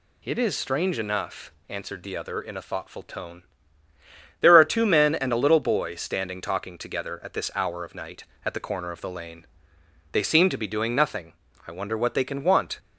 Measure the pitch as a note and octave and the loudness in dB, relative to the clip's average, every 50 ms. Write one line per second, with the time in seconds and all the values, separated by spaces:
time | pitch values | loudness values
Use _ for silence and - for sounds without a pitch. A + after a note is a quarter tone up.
0 | _ _ _ _ _ A#2+ D3+ G#3 B3 G3+ - - - - C3 D3 F3+ F#3+ D#3 A#2 | _ _ _ _ _ -4 -2 0 0 0 -2 -4 -2 -2 0 0 2 0 0 -2
1 | G#2+ G#2 G#2 G2+ F2+ - - - - - _ _ _ - G#2 G2+ G2 - G2+ F2+ | 0 0 0 0 -2 -4 -10 -16 -18 -18 _ _ _ -8 -8 -8 -6 -8 -10 -8
2 | E2+ G2+ F#2 E2+ E2 - F2 G2+ - A2 G2+ F#2+ - - - F#2+ - - - G2+ | -6 -6 -6 -6 -4 -4 -6 -6 -6 -6 -8 -8 -6 -4 -6 -6 -6 -8 -12 -14
3 | F#2+ - - G2+ F2+ E2+ E2+ E2+ - _ _ _ _ _ _ _ _ _ _ _ | -12 -10 -10 -10 -10 -10 -12 -16 -20 _ _ _ _ _ _ _ _ _ _ _
4 | - - - - - - _ _ - E3+ F3 E3 D#3 E3 - A3+ A3+ G#3 F3 D3+ | -20 -20 -20 -20 -20 -20 _ _ 8 10 10 10 10 8 2 0 2 4 4 4
5 | D3+ D3+ D3+ - C3 B2+ B2 A#2+ B2+ D3 D#3+ D#3 - B2 A2 G2 F2 E2 F2 - | 4 4 2 -2 -2 0 0 2 4 6 4 4 4 2 0 2 0 -2 -6 -8
6 | - - G#2+ F#2+ F#2+ F2+ F#2 F#2 - G#2 F#2+ F#2 - - F2 E2+ - G2 F2+ E2+ | -6 -4 -2 -2 -2 -4 -6 -8 -4 -2 -4 -4 -4 -8 -12 -12 -10 -6 -6 -6
7 | E2 E2+ E2+ E2 - G2 - A2 F2+ - - G2+ F#2+ F2+ E2+ F2 F2 E2 - F#2 | -6 -6 -10 -10 -12 -8 -6 -6 -6 -4 -4 -2 -4 -2 -4 -6 -10 -10 -10 -12
8 | E2 D#2+ F2+ - - _ _ _ - G#2+ - A2+ - - G#2 F#2 F2 F2 E2+ - | -12 -12 -14 -16 -20 _ _ _ -8 -6 -6 -6 -6 -6 -6 -4 -4 -6 -8 -6
9 | - F#2+ F2+ F2+ E2+ E2 E2 E2 - _ _ - _ _ _ _ _ _ _ - | -8 -8 -8 -8 -10 -10 -14 -16 -20 _ _ -20 _ _ _ _ _ _ _ -20
10 | _ _ - G#2+ G2 - - D#3+ F3+ F#3+ D3 A2+ A2 F#2+ G#2+ G#2+ A2 A#2 A#2+ C3+ | _ _ -2 -2 0 4 4 4 4 4 2 -2 -6 -4 -2 -2 -2 0 2 0
11 | D3 - - F#2+ E2+ D#2+ - _ _ _ _ _ - - E2+ F2+ G2+ G2+ A2+ G#2+ | 0 0 -2 -10 -10 -12 -20 _ _ _ _ _ -14 -12 -8 -8 -4 -4 -2 0
12 | A#2 A#2+ - C#3 C3 - C#3 C#3 C#3 F3 F#3+ C3+ F2+ - - - _ _ _ | 0 0 0 0 -2 -2 -4 -2 2 2 2 2 2 -2 -10 -12 _ _ _